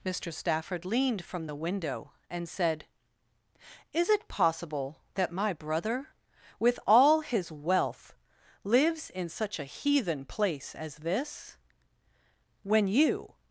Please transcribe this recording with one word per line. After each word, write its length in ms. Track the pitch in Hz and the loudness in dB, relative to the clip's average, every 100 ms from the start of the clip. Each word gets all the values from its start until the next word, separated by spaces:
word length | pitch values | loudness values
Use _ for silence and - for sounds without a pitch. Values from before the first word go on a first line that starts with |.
Mister 280 | 190 180 175 | -6 -6 -8
Stafford 520 | - - 160 - 175 | -4 -2 -2 -2 -6
leaned 400 | 180 240 269 214 | 0 0 2 -2
from 240 | - 175 160 | -4 -8 -6
the 100 | 147 | -4
window, 580 | 165 196 165 120 - _ _ | -4 -2 -2 -4 -8 _ _
and 180 | 170 170 | -6 -6
said, 380 | - 170 156 - _ _ _ _ _ _ _ - - _ | 0 0 0 -8 _ _ _ _ _ _ _ -20 -20 _
"Is 160 | 320 349 | -2 2
it 220 | 415 - | 2 0
possible 720 | - 170 160 156 147 135 143 _ - | 2 2 2 -6 -4 -4 -8 _ -2
that 140 | 180 | -2
my 220 | 175 208 | 0 -4
brother, 600 | 175 151 160 208 247 285 _ _ _ - _ | -4 -2 -2 -2 -4 -6 _ _ _ -20 _
with 200 | 233 240 | 0 2
all 360 | - 226 285 311 | 4 8 8 4
his 300 | 302 220 170 | 2 -2 -2
wealth, 600 | 151 151 185 135 - - - _ _ _ _ | -6 0 2 2 -4 -18 -20 _ _ _ _
lives 460 | 196 240 311 320 - | 2 4 4 0 -8
in 180 | 185 175 | -6 -6
such 320 | - 208 - | -4 -4 -4
a 120 | 139 | -8
heathen 560 | - 285 285 180 147 139 | -4 2 2 2 -2 -4
place 480 | - 208 143 - | 0 0 0 -8
as 220 | - 156 - | -8 -10 -6
this?" 600 | 160 202 302 - - - _ _ _ _ _ _ _ _ _ _ | -2 -2 -2 -10 -18 -20 _ _ _ _ _ _ _ _ _ _
"When 260 | 196 214 196 | 0 2 4
you 500 | 220 302 165 67 _ _ | 4 4 0 -6 _ _